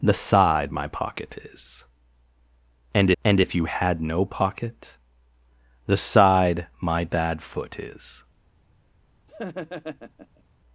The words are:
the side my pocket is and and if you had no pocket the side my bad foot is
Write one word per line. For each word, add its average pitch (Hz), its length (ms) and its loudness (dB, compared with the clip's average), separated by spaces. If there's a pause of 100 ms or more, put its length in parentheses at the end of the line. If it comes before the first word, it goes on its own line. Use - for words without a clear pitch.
the 101 120 4
side 78 560 2
my 73 160 -6
pocket - 500 -10 (160)
is - 320 -18 (1040)
and 98 200 4 (100)
and 101 200 4
if 90 160 2
you 82 80 2
had 87 360 -2
no 80 240 -2
pocket - 720 -6 (880)
the 101 100 2
side 92 720 4 (120)
my 85 220 -2
bad 82 400 -4
foot - 380 -10
is - 440 -16 (2500)